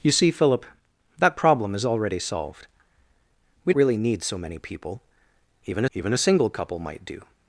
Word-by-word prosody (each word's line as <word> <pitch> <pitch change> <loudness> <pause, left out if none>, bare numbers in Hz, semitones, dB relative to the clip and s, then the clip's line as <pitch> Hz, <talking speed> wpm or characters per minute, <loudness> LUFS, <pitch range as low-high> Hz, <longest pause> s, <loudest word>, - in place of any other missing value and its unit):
"You 150 - +3
see, 165 +4 +6
Philip, 150 -6 +2 0.5
that - - +4
problem 120 -11 +3
is 100 - -3
already 105 -5 -1
solved. - - -7 1.0
We 185 - +3
really 135 -5 +4
need 110 -5 -2
so 100 - -3
many 85 -2 -11
people; - - -12 0.6
even 110 - -2
even 100 +6 -3
a - - +2
single 190 - +4
couple 90 -3 -8
might 85 -3 -12
do." - - -12
110 Hz, 170 wpm, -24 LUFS, 95-140 Hz, 1.0 s, see